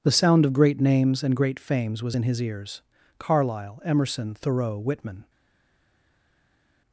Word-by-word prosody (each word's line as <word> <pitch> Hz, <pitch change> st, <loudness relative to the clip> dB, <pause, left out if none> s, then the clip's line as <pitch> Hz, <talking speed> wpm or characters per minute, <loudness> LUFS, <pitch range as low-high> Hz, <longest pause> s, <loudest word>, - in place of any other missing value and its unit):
The 150 Hz, -, +3 dB
sound 165 Hz, +3 st, +6 dB
of 135 Hz, -, -2 dB
great 145 Hz, 0 st, +4 dB
names 130 Hz, -1 st, +3 dB
and 135 Hz, -3 st, 0 dB
great 135 Hz, 0 st, -1 dB
fames 115 Hz, -5 st, -4 dB
was 120 Hz, +1 st, -4 dB
in 120 Hz, -, -1 dB
his 120 Hz, 0 st, -2 dB
ears, 100 Hz, -4 st, -8 dB, 0.4 s
Carlyle, 120 Hz, -6 st, -2 dB
Emerson, 135 Hz, -8 st, -1 dB
Thoreau, 115 Hz, -2 st, -3 dB
Whitman. 110 Hz, -4 st, -7 dB
130 Hz, 140 wpm, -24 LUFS, 110-140 Hz, 0.4 s, sound